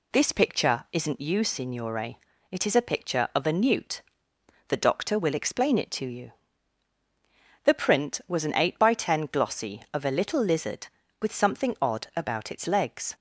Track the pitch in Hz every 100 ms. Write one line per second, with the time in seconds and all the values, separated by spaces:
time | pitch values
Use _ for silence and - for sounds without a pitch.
0 | _ 254 294 - - - 143 120 - 170
1 | 151 - 147 196 220 - 127 120 113 113
2 | 117 123 _ _ _ 185 208 240 - -
3 | - 131 - 139 147 165 254 151 - -
4 | _ _ _ _ _ _ _ - - -
5 | - 214 165 147 - - 277 220 - -
6 | 131 123 123 _ _ _ _ _ _ _
7 | _ _ _ _ _ _ - 311 - 147
8 | 147 - - 175 151 - 170 - 220 226
9 | - 156 151 143 123 - 107 104 - 147
10 | 139 139 208 311 208 160 - - - _
11 | _ _ 214 - 202 - 254 - 131 110
12 | - - 151 113 - - - 196 135 -
13 | - -